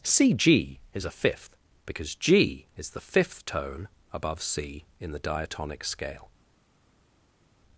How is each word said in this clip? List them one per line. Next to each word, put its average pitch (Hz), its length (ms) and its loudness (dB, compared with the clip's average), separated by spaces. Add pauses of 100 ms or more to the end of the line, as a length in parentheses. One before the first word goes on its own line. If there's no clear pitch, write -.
C 262 300 6
G 95 460 4 (160)
is 95 100 -4
a 78 60 -4
fifth - 480 -4 (280)
because - 300 -8
G 151 520 2 (100)
is - 140 -12
the - 100 -12
fifth - 420 0
tone 71 460 -6 (240)
above 80 280 -6
C - 440 -6 (140)
in 82 120 -10
the 73 80 -8
diatonic 76 640 -6
scale. - 460 -10 (1500)